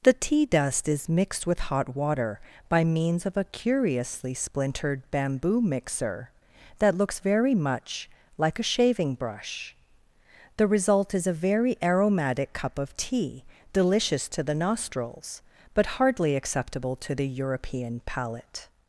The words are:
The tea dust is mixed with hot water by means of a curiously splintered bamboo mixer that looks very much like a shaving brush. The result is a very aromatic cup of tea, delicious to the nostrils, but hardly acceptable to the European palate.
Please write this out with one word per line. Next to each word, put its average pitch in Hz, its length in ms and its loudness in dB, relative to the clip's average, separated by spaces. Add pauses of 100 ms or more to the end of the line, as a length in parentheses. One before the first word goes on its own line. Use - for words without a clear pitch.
The 254 100 8
tea 302 340 0
dust 143 420 2
is 147 180 -2
mixed 170 380 0
with 170 220 0
hot 135 280 -2
water 131 440 -2 (300)
by 165 140 4
means 165 440 0
of 190 100 -2
a 196 60 0
curiously 151 880 -2
splintered 139 800 -4
bamboo 143 500 0
mixer 123 680 -4 (480)
that 196 180 4
looks 202 220 -2
very 220 340 2
much 143 560 -2 (260)
like 160 220 0
a 233 60 -4
shaving 220 500 2
brush. - 600 -8 (840)
The 214 80 6
result 202 480 4
is 185 140 0
a 170 200 0
very 220 360 2
aromatic 175 720 2
cup - 240 -6
of 139 180 -6
tea, 156 480 -4 (300)
delicious 185 560 2
to - 120 -4
the 151 120 -2
nostrils, 156 880 -4 (320)
but - 260 2
hardly 208 340 4
acceptable 131 600 -2
to - 180 -6
the 135 140 -2
European 127 800 -4
palate. - 640 -8 (180)